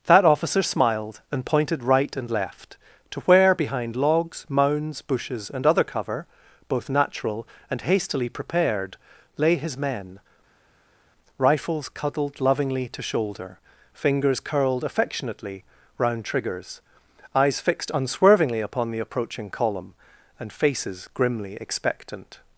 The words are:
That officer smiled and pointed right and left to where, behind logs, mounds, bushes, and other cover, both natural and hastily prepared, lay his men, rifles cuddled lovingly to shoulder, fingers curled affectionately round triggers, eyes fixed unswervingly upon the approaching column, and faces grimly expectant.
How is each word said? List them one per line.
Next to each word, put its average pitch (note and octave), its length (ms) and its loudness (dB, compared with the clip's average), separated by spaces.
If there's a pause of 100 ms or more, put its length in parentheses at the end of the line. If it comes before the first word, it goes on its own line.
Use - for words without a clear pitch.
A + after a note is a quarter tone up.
That F3+ 180 8
officer E3+ 380 4
smiled A2 580 0 (100)
and C3 140 -4
pointed D3+ 380 0
right C3 340 2
and A#2+ 120 -6
left - 480 -6 (340)
to - 100 -6
where, F#3 320 6
behind A#2+ 420 -2
logs, D#3+ 540 0
mounds, D3 520 0
bushes, A#2+ 520 -6
and C3 140 0
other E3 160 4
cover, A#2 420 -4 (420)
both B2 220 -2
natural B2+ 580 -2 (220)
and B2+ 120 -4
hastily C#3+ 480 -2
prepared, A2 680 -4 (400)
lay D#3+ 180 2
his C#3 220 -6
men, G#2 420 -6 (1200)
rifles D3 500 2
cuddled C#3+ 500 -4
lovingly C3 500 0
to - 120 -12
shoulder, G2+ 560 -4 (360)
fingers C#3 460 0
curled C3 440 0
affectionately G#2+ 840 -4 (320)
round A#2 280 0
triggers, G#2 580 -6 (540)
eyes C3+ 260 2
fixed - 340 -2
unswervingly C#3 680 4
upon A#2 300 -2
the A2+ 80 -4
approaching A2 500 -6
column, G2 440 -2 (460)
and A2 140 -10
faces A2+ 600 -2
grimly A2 460 -2
expectant. - 800 -6 (180)